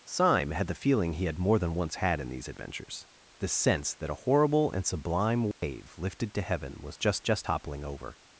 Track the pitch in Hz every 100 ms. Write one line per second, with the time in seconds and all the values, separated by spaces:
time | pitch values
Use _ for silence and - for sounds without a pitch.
0 | - - 180 110 73 80 92 85 135 127
1 | 85 78 90 78 92 110 87 85 82 -
2 | 92 78 64 64 73 - - - - -
3 | - - - - 98 - 131 82 73 -
4 | 76 76 - 143 147 151 151 90 - 85
5 | 82 87 110 120 107 - 76 60 50 -
6 | 92 - 110 - 92 85 71 - 73 -
7 | 107 - - 107 - 78 - 71 71 71
8 | 57 - _